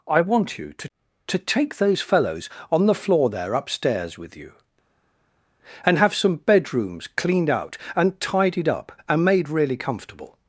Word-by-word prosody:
I 155 +1 +4
want 215 +4 0
you - - -12
to - - -13 0.4
to - - 0
take 295 +2 -1
those 200 -3 +2
fellows 80 +1 0 0.2
on 170 +5 +4
the 205 -3 +3
floor 170 -11 +2
there 105 -5 -6
upstairs 85 -1 -3
with 85 -1 -16
you, - - -17 1.3
and 180 -1 +5
have 210 +2 +4
some 195 -5 +2
bedrooms 125 - +1
cleaned 175 -3 0
out - - -3 0.2
and 185 +1 +1
tidied 185 -3 0
up - - -2 0.2
and 165 +1 +2
made 185 -5 +3
really 150 -5 0
comfortable. - - -9
175 Hz, 160 wpm, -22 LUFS, 145-195 Hz, 1.3 s, and